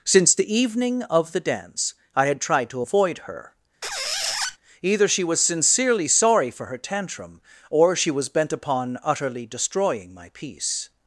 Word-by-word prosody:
Since 190 -4 +7
the 195 +2 -2
evening 245 +1 0
of 165 -4 0
the 185 - -2
dance 115 - -4 0.2
I 135 - +3
had 140 -1 -2
tried 120 - 0
to 130 -2 -7
avoid 195 +11 0
her. - - -15 1.3
Either 205 +3 +2
she 195 -1 +2
was 165 -2 0
sincerely 220 - +4
sorry 225 - +5
for - - -12
her 130 - -10
tantrum 125 - -9 0.3
or 170 +4 +4
she 165 - +1
was 140 -3 -3
bent 155 -1 -1
upon 125 -5 -4
utterly 135 -5 -4
destroying 125 - -3
my 90 -1 -20
peace. - - -5
160 Hz, 155 wpm, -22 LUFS, 125-200 Hz, 1.3 s, Since